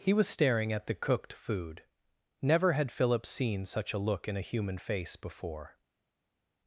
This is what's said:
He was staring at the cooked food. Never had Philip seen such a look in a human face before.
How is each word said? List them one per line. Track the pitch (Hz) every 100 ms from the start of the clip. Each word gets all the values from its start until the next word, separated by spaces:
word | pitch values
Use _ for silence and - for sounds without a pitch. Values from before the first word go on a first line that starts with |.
He | -
was | 208 202
staring | - 139 113 110
at | 107 -
the |
cooked | 107 - 123 -
food. | - - 101 85 78 _ _ _ _ _ _
Never | 135 165 180
had | 147 139
Philip | - 127 120
seen | - - 123 101
such | 95 113 -
a | 101
look | 101 95 -
in |
a | 98
human | 92 117 101 92
face | - 101 85 -
before. | 90 - 90 78 71 _ _ _ _ _ _ _ _ _